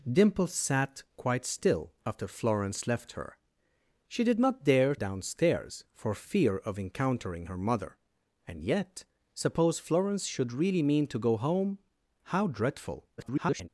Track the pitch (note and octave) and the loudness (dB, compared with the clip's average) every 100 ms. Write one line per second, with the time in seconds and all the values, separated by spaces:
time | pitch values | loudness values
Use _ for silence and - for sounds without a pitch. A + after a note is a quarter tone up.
0 | B2 C3+ G#3 F#3+ F3 - - C3+ C3+ - | 2 4 6 4 -2 -2 0 0 0 -6
1 | - - B2 B2+ - - F#3+ F#2 D2+ _ | -20 -6 -2 -2 -2 0 0 0 -4 _
2 | A#2 - G2 - A#2 G#2+ G2 G2+ - A#2 | -8 -6 -10 -2 0 2 0 -4 -2 -4
3 | - - - - _ _ _ _ _ _ | -4 -12 -12 -14 _ _ _ _ _ _
4 | _ - A#3 A3 C4 B3+ C#3+ C3 C3+ C#3+ | _ 0 2 4 2 2 4 6 4 2
5 | G2+ F#2+ - - E3+ G#2 - - - _ | -2 -4 -8 0 2 2 -4 -16 -20 _
6 | A2+ G2+ - G#3 B2+ F#2+ - G2+ F#2 - | -4 -4 -2 2 2 2 -4 -6 -8 -2
7 | C3+ B2 G2 E2+ F2 F#2 G2+ A#2 F2 - | 0 0 -4 -8 -8 -4 0 0 -2 -14
8 | _ _ _ _ - D#2+ E2+ F#3 F3+ - | _ _ _ _ -14 -8 -2 -2 -2 -12
9 | - _ _ - C#3 - E3 D#3+ - D#3+ | -20 _ _ -4 -2 2 2 0 0 0
10 | G3 G3+ - - B2 A#2+ F#3+ F#3 C#3+ D3 | 0 -2 -4 -4 -4 0 0 2 2 2
11 | D3 A#2 A#2 A2 C#3 F#3 G3 G3 _ _ | 2 0 0 2 0 0 -2 -4 _ _
12 | _ _ - F#3 G#3 G2+ A#2+ - - C#2 | _ _ -4 -2 0 0 -2 -2 -10 -10
13 | _ - - C3+ F3 - E2+ | _ -16 -4 -2 0 -2 -4